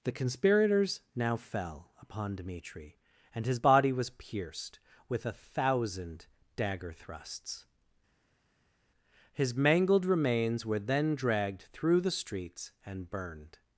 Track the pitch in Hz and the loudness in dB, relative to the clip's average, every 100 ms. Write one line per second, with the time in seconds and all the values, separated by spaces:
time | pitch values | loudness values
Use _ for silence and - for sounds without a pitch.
0 | - 123 127 - 196 208 214 202 196 - | -4 -2 -4 2 4 6 6 4 2 -4
1 | _ 120 117 113 - 107 90 78 - _ | _ -4 -2 -2 -4 -6 -4 -10 -16 _
2 | - 107 101 95 90 87 - 85 76 _ | -12 -6 -6 -6 -8 -10 -12 -16 -16 _
3 | _ _ _ 117 117 123 139 135 135 127 | _ _ _ -6 -2 2 6 6 6 0
4 | 120 - - 104 82 - - - _ - | -4 -8 -10 -8 -8 -12 -16 -18 _ -20
5 | _ 120 120 - - - 135 131 113 90 | _ -4 -4 -10 -10 -2 2 2 0 -4
6 | 87 80 - _ _ - 104 95 87 80 | -10 -12 -18 _ _ -4 -4 -4 -8 -12
7 | - 76 - - - - _ _ _ _ | -16 -16 -14 -14 -14 -16 _ _ _ _
8 | _ _ _ _ _ _ _ _ _ _ | _ _ _ _ _ _ _ _ _ _
9 | _ _ _ - 131 120 139 170 185 196 | _ _ _ -2 -2 4 4 6 6 4
10 | 185 180 139 117 113 117 113 107 101 139 | 4 2 4 2 0 -2 -2 -2 0 0
11 | 156 147 127 107 101 95 - - 160 180 | 0 0 0 0 0 -6 -16 -4 2 2
12 | 180 - - 98 87 - - _ - 95 | 2 -4 -6 -8 -8 -12 -18 _ -10 -10
13 | 90 98 87 78 78 - _ | -8 -8 -8 -12 -18 -20 _